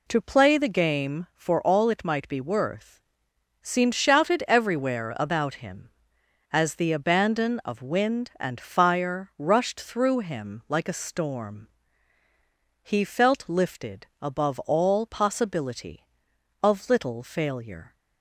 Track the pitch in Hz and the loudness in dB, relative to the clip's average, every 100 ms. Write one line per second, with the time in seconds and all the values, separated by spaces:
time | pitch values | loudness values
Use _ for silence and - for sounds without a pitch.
0 | _ 226 - 269 277 302 269 185 165 147 | _ -2 2 6 6 4 0 0 0 0
1 | 139 151 175 _ - 165 - 190 226 220 | -2 -6 -10 _ 0 0 4 4 2 0
2 | 170 147 - 139 131 214 143 113 - _ | -2 -4 -4 -8 -2 -2 -2 -6 -18 _
3 | _ _ _ _ _ _ - 254 247 - | _ _ _ _ _ _ -4 2 2 2
4 | - 285 320 349 - 233 214 160 131 120 | 4 4 4 0 4 2 4 0 0 -2
5 | 113 - 151 170 143 - 107 95 - _ | -4 -2 -2 0 -2 -6 -14 -14 -18 _
6 | _ _ _ _ _ 156 160 - 170 156 | _ _ _ _ _ 0 0 0 -2 0
7 | 151 180 208 226 226 240 - 120 127 180 | 2 4 4 0 -2 -2 -6 -10 -4 -2
8 | 214 233 240 _ 127 120 - - 180 175 | 0 -2 -6 _ -8 -8 -4 4 4 4
9 | 180 180 190 - - 220 240 - - 233 | -2 -6 -10 -8 2 2 2 -10 -10 0
10 | 262 262 180 123 104 107 _ 151 180 170 | 0 0 -2 -6 -8 -12 _ -2 -2 -8
11 | - - 151 127 107 104 110 _ _ _ | -8 -4 -4 -4 -8 -12 -18 _ _ _
12 | _ _ _ _ _ _ _ _ - 208 | _ _ _ _ _ _ _ _ -2 -2
13 | 196 - 247 277 - 170 180 - 117 98 | -2 2 2 2 -2 0 0 -4 -14 -14
14 | - _ 143 135 147 127 - 156 185 202 | -20 _ -8 -2 -2 -2 -2 2 2 2
15 | 226 - 208 - 220 180 131 120 82 - | -2 -2 -2 0 -4 -2 -6 -8 -12 -16
16 | _ _ _ _ _ _ 202 202 - 247 | _ _ _ _ _ _ 2 2 0 0
17 | 131 117 - - 151 131 113 85 - _ | 0 -8 -8 -4 -2 -4 -10 -14 -16 _
18 | _ _ | _ _